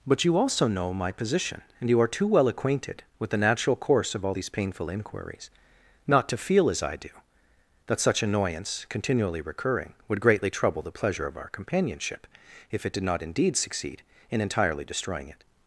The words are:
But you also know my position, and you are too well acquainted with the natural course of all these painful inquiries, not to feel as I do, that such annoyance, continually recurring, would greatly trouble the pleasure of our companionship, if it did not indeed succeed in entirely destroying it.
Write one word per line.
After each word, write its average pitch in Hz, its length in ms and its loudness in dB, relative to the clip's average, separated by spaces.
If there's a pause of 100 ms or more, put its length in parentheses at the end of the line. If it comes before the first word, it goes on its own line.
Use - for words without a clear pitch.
But 135 200 2
you 170 100 4
also 208 320 2
know 92 260 0
my 92 180 -2
position, 120 500 -4 (180)
and 120 100 -2
you 117 120 6
are 117 60 6
too - 180 -2
well 185 220 6
acquainted - 560 -2 (160)
with 110 100 -4
the 110 80 0
natural 113 380 4
course - 400 2
of 95 100 -4
all 95 80 0
these 95 180 -4
painful 95 420 -4
inquiries, 90 600 -8 (560)
not 139 220 4
to 123 80 -4
feel 185 340 4
as 85 140 -2
I 73 100 -4
do, - 140 -12 (800)
that 110 120 0
such - 220 2
annoyance, 101 680 -2
continually 104 520 -2
recurring, 85 540 -4 (140)
would 104 120 0
greatly 104 300 4
trouble 82 320 0
the 85 100 -10
pleasure 90 340 -2
of 69 100 -8
our - 120 -12
companionship, - 760 -6 (440)
if 104 160 -4
it 95 60 -2
did 98 100 -4
not 87 200 0
indeed 82 340 0
succeed - 460 -6 (280)
in 117 100 0
entirely 90 440 2
destroying 73 440 -6
it. - 140 -20 (240)